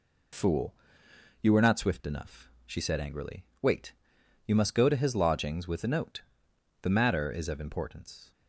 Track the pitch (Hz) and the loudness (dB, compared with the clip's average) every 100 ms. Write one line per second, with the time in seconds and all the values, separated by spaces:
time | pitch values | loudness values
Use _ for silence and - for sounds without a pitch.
0 | _ _ _ - 98 73 - _ _ _ | _ _ _ -2 2 2 -2 _ _ _
1 | _ - - _ 107 107 113 107 98 85 | _ -20 -20 _ 4 6 4 2 -2 -4
2 | 76 69 - - - _ - - 80 76 | -6 -8 -10 -20 -20 _ -10 -6 -2 -4
3 | 73 73 69 92 - _ 135 95 - _ | -4 -8 -10 -12 -20 _ 0 0 -6 _
4 | _ _ _ _ - 107 104 - 131 139 | _ _ _ _ 0 2 2 4 2 4
5 | 139 107 85 78 76 82 87 85 110 156 | 0 2 2 2 -2 -6 -4 -4 -2 -4
6 | - - _ _ _ _ _ _ 90 101 | -6 -14 _ _ _ _ _ _ 0 2
7 | 120 85 73 73 80 73 76 85 73 - | 4 2 -2 -4 -4 -6 -6 -6 -6 -10
8 | - - - _ | -18 -20 -20 _